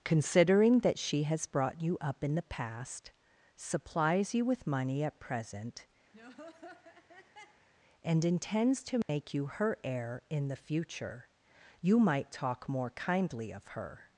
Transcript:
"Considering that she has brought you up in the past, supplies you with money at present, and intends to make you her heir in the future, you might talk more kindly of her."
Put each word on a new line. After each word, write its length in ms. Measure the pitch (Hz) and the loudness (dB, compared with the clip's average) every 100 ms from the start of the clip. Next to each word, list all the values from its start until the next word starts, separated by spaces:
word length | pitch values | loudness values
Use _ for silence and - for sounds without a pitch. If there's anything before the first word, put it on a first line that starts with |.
"Considering 760 | - 160 - 180 170 196 226 247 | 4 2 4 6 8 8 8 6
that 180 | 190 - | 4 0
she 260 | - 147 | -2 -2
has 220 | 151 160 - | 0 -2 0
brought 340 | 143 135 165 | 0 0 -2
you 160 | 160 180 | -2 -2
up 220 | 143 - | -4 -4
in 120 | 143 | -2
the 60 | 156 | -2
past, 680 | - - 117 113 131 - - _ _ _ _ | -4 -8 -6 -8 -10 -14 -18 _ _ _ _
supplies 800 | - - 165 - 175 156 180 202 | -18 -6 -6 -4 0 2 2 0
you 100 | 233 | 0
with 240 | 240 247 - | 0 -2 -2
money 360 | 135 131 135 | -2 -2 -2
at 160 | 151 _ | -2 _
present, 640 | - 123 110 101 113 - - _ _ 220 233 254 320 - 349 349 330 339 _ 359 370 427 415 _ _ _ _ _ | -6 -6 -6 -10 -10 -12 -20 _ _ -20 -20 -18 -18 -18 -20 -20 -20 -20 _ -20 -20 -20 -20 _ _ _ _ _
and 220 | - 160 | 0 2
intends 580 | 170 175 - 214 240 269 | 2 0 -2 0 2 0
to 160 | - 247 | -2 -2
make 360 | 220 147 - | 0 -2 -2
you 120 | 147 139 | -4 -4
her 300 | - 214 - | -2 -2 -2
heir 380 | 131 127 117 127 _ | -4 -4 -6 -10 _
in 180 | 151 139 | -4 -2
the 80 | 135 | -6
future, 720 | - 151 165 - 113 123 - _ _ - - _ | -4 -4 -4 -8 -8 -10 -18 _ _ -20 -20 _
you 180 | 170 226 | 2 6
might 320 | 208 139 - | 6 2 -2
talk 380 | - 131 123 - | -6 -4 -4 -4
more 220 | 131 123 | -4 -4
kindly 640 | - - 185 180 117 110 | -6 -2 0 0 -4 -8
of 160 | 95 - | -10 -12
her." 420 | - 85 - - | -10 -10 -12 -20